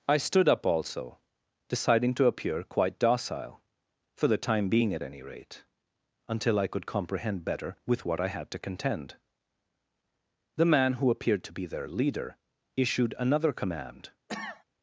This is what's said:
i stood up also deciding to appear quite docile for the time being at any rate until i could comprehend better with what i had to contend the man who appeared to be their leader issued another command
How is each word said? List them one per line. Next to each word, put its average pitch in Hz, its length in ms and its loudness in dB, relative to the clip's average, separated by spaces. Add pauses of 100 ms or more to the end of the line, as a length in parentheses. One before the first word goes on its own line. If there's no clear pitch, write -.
i 147 100 4
stood 165 320 4
up 123 160 4
also 78 540 0 (500)
deciding 123 460 2
to 131 120 4
appear 87 360 0
quite 95 360 0
docile 76 640 0 (540)
for 143 140 0
the 107 80 4
time 104 320 0
being 110 240 2
at 78 120 -4
any 69 200 -10
rate 65 420 -16 (640)
until 113 300 0
i 98 80 2
could 95 200 -4
comprehend 95 580 -4
better 80 320 -4 (100)
with 120 180 0
what 82 160 0
i 92 80 0
had 87 240 -6
to - 60 -6
contend 92 580 -4 (1400)
the 165 100 4
man 131 280 4
who 123 160 2
appeared 107 340 0
to - 80 -14
be 92 140 -6
their 76 220 -8
leader 87 480 -2 (400)
issued 123 420 0
another 143 340 2
command 82 580 -6 (720)